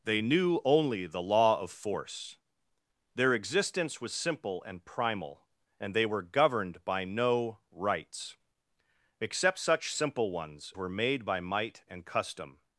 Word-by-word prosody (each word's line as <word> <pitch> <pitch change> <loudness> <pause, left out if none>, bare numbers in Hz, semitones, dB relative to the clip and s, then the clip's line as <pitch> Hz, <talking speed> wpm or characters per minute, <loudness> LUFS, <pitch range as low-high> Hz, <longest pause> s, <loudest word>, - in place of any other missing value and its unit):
They 110 -1 +2
knew 170 +9 +3
only 130 -9 +4
the 90 +1 -6
law 110 +4 +5
of - - -7
force. - - -7 0.8
Their 125 0 +4
existence 165 - 0
was 115 - -7
simple 135 - -3
and 90 -2 -12
primal, 105 - -4 0.4
and 100 -1 -7
they 110 0 +5
were 105 -2 -3
governed 95 - +2
by 95 0 -2
no 115 +2 0
"rights," - - -4 0.8
except 185 +1 +2
such 165 -3 +1
simple 145 -9 0
ones 75 -4 -9
were 90 -1 -6
made 115 +6 0
by 95 -2 -1
might 100 +5 -4
and 90 -2 -14
custom. 70 - -5
110 Hz, 140 wpm, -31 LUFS, 95-130 Hz, 0.8 s, law